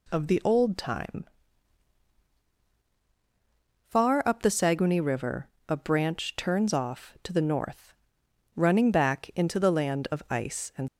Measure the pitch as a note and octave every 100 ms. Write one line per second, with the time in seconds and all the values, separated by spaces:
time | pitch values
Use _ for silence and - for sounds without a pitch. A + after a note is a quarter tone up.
0 | _ E3 D3+ F#3 - A#3 A#3+ F#3 - -
1 | - - - _ _ _ _ _ _ _
2 | _ _ _ _ _ _ _ _ _ _
3 | _ _ _ _ _ _ _ _ _ A3+
4 | A#3+ C#4 A#3 A3+ G#3+ - F3 E3 F3+ F3
5 | D3 C3 B2 - - _ - D3+ - D#3
6 | D#3+ E3 - - - F#3 G#3+ C#3+ B2 B2+
7 | - - - F3 D#3 D3 - - - _
8 | _ _ _ _ _ - F3 G3 A#3+ F3+
9 | C#3 C#3 - - E3+ G3 F#3+ D#3+ C#3+ C#3
10 | C#3 D3 - B2 G#2+ - - - C3+